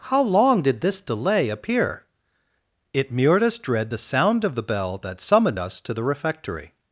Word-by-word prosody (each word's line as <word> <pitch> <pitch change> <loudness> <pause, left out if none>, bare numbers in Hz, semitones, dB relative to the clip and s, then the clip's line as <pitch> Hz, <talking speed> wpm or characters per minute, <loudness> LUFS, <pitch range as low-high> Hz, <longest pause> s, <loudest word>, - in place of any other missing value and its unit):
How 270 +1 +3
long 220 - +4
did 135 -5 0
this 190 +2 0
delay 165 - 0
appear! 230 - -2 0.8
It 135 -1 -2
mured 145 - +4
us 235 0 +1
dread 115 - -3
the 115 - -5
sound 215 - +1
of 140 - -4
the 115 - -3
bell 95 -5 -4
that 95 -1 -10
summoned 205 - +3
us 90 +1 -6
to 115 - -6
the 115 0 -5
refectory. 155 +4 -5
145 Hz, 180 wpm, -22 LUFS, -, 0.8 s, long